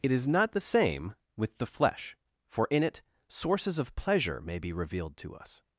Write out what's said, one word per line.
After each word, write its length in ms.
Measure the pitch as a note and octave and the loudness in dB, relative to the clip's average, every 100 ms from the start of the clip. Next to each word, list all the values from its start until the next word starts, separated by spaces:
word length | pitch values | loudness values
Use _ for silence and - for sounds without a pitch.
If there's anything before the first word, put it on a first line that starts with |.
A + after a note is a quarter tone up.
It 80 | C3+ | 4
is 160 | B2+ C3 | 2 4
not 260 | F3 A3 | 4 2
the 80 | G#3 | 0
same 520 | - A#3 C#3+ C#2 E2+ - _ - | 2 4 4 0 -6 -10 _ -4
with 220 | A2 _ | -4 _
the 80 | B2 | -8
flesh, 500 | - C#3+ - - - _ _ _ | 2 0 0 -14 -16 _ _ _
for 220 | - G#2+ | -2 2
in 140 | D3 | 4
it 180 | D#3 - _ _ _ | 2 -2 _ _ _
sources 500 | - E3+ G3 G3+ D#3+ | -6 0 0 0 -2
of 160 | C3 - | -2 -4
pleasure 440 | - G3 F#2 C2+ | 0 2 0 -4
may 180 | D#2 E2+ | -6 -6
be 140 | F2 | -4
revealed 460 | E2+ D#2+ F2+ D#2+ D2 | -4 -4 -4 -6 -10
to 180 | - - | -14 -14
us. 260 | - - _ | -16 -18 _